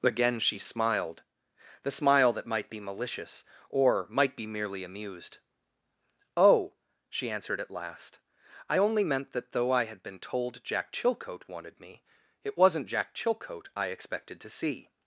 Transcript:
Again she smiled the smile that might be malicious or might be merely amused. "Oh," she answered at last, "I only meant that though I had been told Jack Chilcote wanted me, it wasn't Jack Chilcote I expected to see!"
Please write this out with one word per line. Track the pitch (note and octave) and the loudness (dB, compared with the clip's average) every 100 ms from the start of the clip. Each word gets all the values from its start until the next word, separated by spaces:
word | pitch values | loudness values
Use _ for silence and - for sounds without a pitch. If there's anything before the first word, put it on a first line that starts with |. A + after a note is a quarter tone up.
Again | B2 A2 A#2+ A#2+ | 2 2 0 2
she | - G2+ | -2 -4
smiled | - A#2 A2+ G#2+ E2+ E2 _ _ _ _ - - | -8 -2 2 2 -2 -8 _ _ _ _ -20 -8
the | C#3 | -8
smile | - C#3+ C#3 B2+ | 2 4 6 6
that | G#2+ | 2
might | A#2 A2 - | -4 -4 -4
be | G#2+ | -10
malicious | G2+ G2 A#2+ - E2+ - - - _ | -8 -6 -6 -6 -10 -14 -18 -20 _
or | C3+ C3+ G#2 F2+ | 4 4 4 0
might | A#2+ C#3 | 0 0
be | - | 0
merely | G#2+ G#2+ G#2 F#2+ | -8 -4 -4 -6
amused. | F2+ G2 G#2 F2+ - - _ _ _ _ _ _ _ _ _ - | -8 -8 -10 -10 -14 -20 _ _ _ _ _ _ _ _ _ 6
"Oh," | G3+ D3 F2 _ _ _ _ | 8 8 2 _ _ _ _
she | - A#2+ | -8 -4
answered | G#2+ - G2+ | -6 -4 -6
at | G2+ | -4
last, | F#2 F2 E2 - - _ _ _ - - | -8 -8 -12 -18 -20 _ _ _ -20 -2
"I | D#3 | 2
only | G#3 A3 | 2 2
meant | F#3 C3+ C#3 | 2 0 -2
that | B2+ - | -8 -4
though | B2 B2 | -2 2
I | B2+ A2+ | 2 0
had | G#2 | -8
been | G#2 F#2+ | -12 -12
told | - B2+ B2 A#2 | -6 -4 -4 -8
Jack | - G2+ - | -4 -4 -4
Chilcote | - A#3+ B3 - F2+ - | -2 -2 -2 -8 -12 -10
wanted | F2 E2 _ | -12 -12 _
me, | F#2 - _ _ _ _ | -20 -20 _ _ _ _
it | C#3 D3+ | -8 6
wasn't | F#3 D#3 G2+ | 6 6 -2
Jack | A2 - | -2 -2
Chilcote | - A#3 A3 - E2+ - G2+ | -2 -2 -2 -6 -12 -10 -4
I | G2 | -4
expected | F#2 - F2+ - F2+ | -4 -8 -8 -8 -14
to | G#2+ | -14
see!" | - D#3+ G#2+ - _ | -6 -4 -4 -12 _